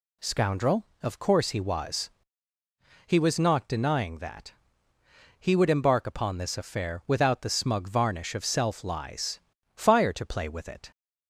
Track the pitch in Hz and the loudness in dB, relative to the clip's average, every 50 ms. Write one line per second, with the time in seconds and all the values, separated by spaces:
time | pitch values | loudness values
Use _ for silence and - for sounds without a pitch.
0 | _ _ _ _ - - - - 110 98 95 95 113 131 180 226 - _ _ _ | _ _ _ _ -10 -6 -2 0 0 0 0 0 0 0 0 0 -2 _ _ _
1 | - 127 - _ - - 202 175 - - - 107 92 98 90 80 71 73 - - | -8 -8 -8 _ 2 2 4 4 2 0 -4 -4 -2 -2 -4 -4 -6 -6 -8 -8
2 | - - _ _ _ _ _ _ _ _ _ _ _ _ _ _ _ _ - _ | -8 -10 _ _ _ _ _ _ _ _ _ _ _ _ _ _ _ _ -20 _
3 | _ - 185 170 151 165 151 - 165 175 160 131 - - - 110 120 147 151 135 | _ 2 2 4 4 4 2 4 2 4 2 2 0 -2 -2 -2 0 0 0 0
4 | 104 82 82 82 87 82 - - - - _ _ _ _ _ _ _ _ _ _ | -2 -4 -6 -10 -10 -10 -12 -14 -18 -20 _ _ _ _ _ _ _ _ _ _
5 | _ _ _ - - - _ _ - 180 185 180 185 160 151 147 131 143 127 117 | _ _ _ -20 -20 -20 _ _ 0 2 4 4 6 4 4 4 4 4 4 4
6 | _ - - - 120 101 95 87 90 - - - - - - 98 90 85 85 85 | _ -4 -6 -4 -4 -2 -2 -4 -6 -6 -6 -8 -10 -8 -6 -6 -4 -4 -6 -8
7 | _ - 139 120 143 131 123 - - 110 - - - 131 113 101 90 98 98 120 | _ -2 2 2 4 2 2 0 -2 -4 -4 -2 0 0 -2 -2 -2 -2 0 2
8 | 120 113 95 82 85 - - 104 - - - 139 123 113 - - - 92 85 78 | 2 2 0 -4 -8 -8 -8 -6 -4 -2 -2 0 0 -2 -4 -6 -8 -6 -6 -6
9 | 139 131 - - - - - - _ _ _ _ _ _ _ - - 226 220 233 | -8 -10 -8 -8 -6 -8 -8 -10 _ _ _ _ _ _ _ 2 4 6 6 6
10 | 196 101 - - 101 - - - 82 78 78 82 - - - - - - _ _ | 4 0 -2 -4 -8 -8 -6 -6 -6 -6 -8 -10 -10 -12 -16 -16 -18 -20 _ _
11 | _ _ _ _ _ | _ _ _ _ _